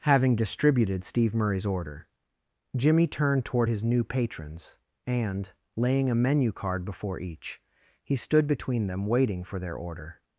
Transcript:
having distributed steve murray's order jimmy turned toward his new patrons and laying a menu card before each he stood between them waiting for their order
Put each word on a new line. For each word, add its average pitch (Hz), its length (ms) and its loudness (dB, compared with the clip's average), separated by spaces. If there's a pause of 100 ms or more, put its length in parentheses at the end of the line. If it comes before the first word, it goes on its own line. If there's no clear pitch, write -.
having 131 300 4
distributed 110 680 2
steve 113 320 0
murray's 104 300 0
order 82 420 -4 (680)
jimmy 156 300 4
turned 139 400 0
toward 120 240 2
his 107 160 -2
new 120 180 2
patrons 85 760 -6 (280)
and 104 460 -2 (240)
laying 131 340 2
a 120 60 2
menu 127 380 2
card 92 320 -4
before 95 340 -6
each - 420 -10 (400)
he 139 140 -2
stood 151 320 2
between 123 400 0
them 95 200 -2
waiting 107 360 0
for 95 160 -8
their 87 160 -6
order 80 460 -10 (160)